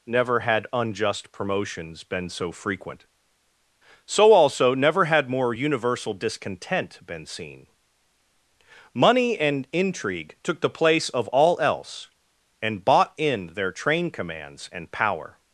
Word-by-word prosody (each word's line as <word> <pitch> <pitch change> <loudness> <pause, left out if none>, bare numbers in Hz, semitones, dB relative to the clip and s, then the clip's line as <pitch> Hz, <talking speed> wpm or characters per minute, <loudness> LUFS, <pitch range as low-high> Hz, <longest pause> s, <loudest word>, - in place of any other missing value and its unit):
Never 120 0 +1
had 110 -1 0
unjust 110 -4 -3
promotions 95 -5 -6
been 90 -1 -7
so 85 - -6
frequent; - - -8 1.0
so 215 +2 +8
also 130 -8 +5
never 155 +8 +3
had 150 -5 +2
more 130 -2 -1
universal 125 -3 -2
discontent 100 -2 -6
been 80 -3 -12
seen. 65 -1 -13 1.3
Money 235 - +4
and 140 -3 -1
intrigue 170 - -3
took - - -5
the - - 0
place 160 -1 +2
of - - -3
all - - +4
else, - - -3 0.5
and 110 -4 -4
bought 190 - +5
in 145 - -1
their 90 +3 -4
train 160 - -1
commands 80 - -11
and - - -12
power. - - -3
120 Hz, 125 wpm, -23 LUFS, 95-150 Hz, 1.3 s, so